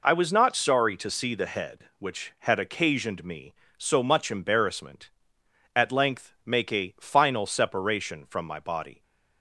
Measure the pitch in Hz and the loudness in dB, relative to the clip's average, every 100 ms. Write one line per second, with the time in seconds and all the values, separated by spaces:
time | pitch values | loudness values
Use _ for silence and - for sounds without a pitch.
0 | 135 170 170 208 254 - - 127 113 92 | 4 2 2 4 4 2 2 4 2 0
1 | 104 - 123 107 90 104 76 - - _ | -6 -6 -6 -4 -4 -4 -8 -12 -20 _
2 | 95 - - _ - 104 95 - 165 135 | -10 -10 -14 _ 0 0 0 0 0 0
3 | 113 90 85 80 69 _ _ _ - 143 | -4 -6 -10 -12 -14 _ _ _ 0 2
4 | 123 156 - 104 87 110 101 - 69 69 | 4 2 2 -6 0 2 2 -4 -14 -20
5 | - _ _ _ _ _ _ 117 117 131 | -20 _ _ _ _ _ _ 0 2 2
6 | 139 127 - _ - 120 113 107 92 _ | 0 -2 -14 _ -2 -2 0 -2 -4 _
7 | - 139 147 123 101 - 113 98 95 107 | 2 4 4 0 -4 0 0 0 -2 -2
8 | - 78 69 95 82 78 - 82 73 - | -4 -12 -8 -6 -6 -10 -6 -6 -8 -16
9 | _ _ _ _ | _ _ _ _